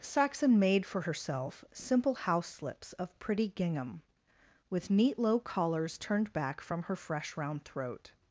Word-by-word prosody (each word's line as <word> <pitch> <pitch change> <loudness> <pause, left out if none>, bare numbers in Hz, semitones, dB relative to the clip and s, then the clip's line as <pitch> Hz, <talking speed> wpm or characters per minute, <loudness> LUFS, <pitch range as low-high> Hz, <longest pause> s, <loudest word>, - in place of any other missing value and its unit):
Saxon 280 -3 +4
made 195 0 +5
for 190 - -3
herself 145 -4 -4
simple 255 +1 +2
house 170 -8 0
slips - - -10
of 180 0 -8
pretty 215 0 0
gingham, 165 -6 -3 0.7
with 180 +2 -3
neat 220 +4 +5
low 230 0 +4
collars 165 -7 -1
turned 210 -1 -1
back 140 -2 -2
from 170 0 -4
her 190 +2 -3
fresh 160 -4 -5
round 150 -1 -5
throat. 130 -4 -8
180 Hz, 150 wpm, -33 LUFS, 160-215 Hz, 0.7 s, made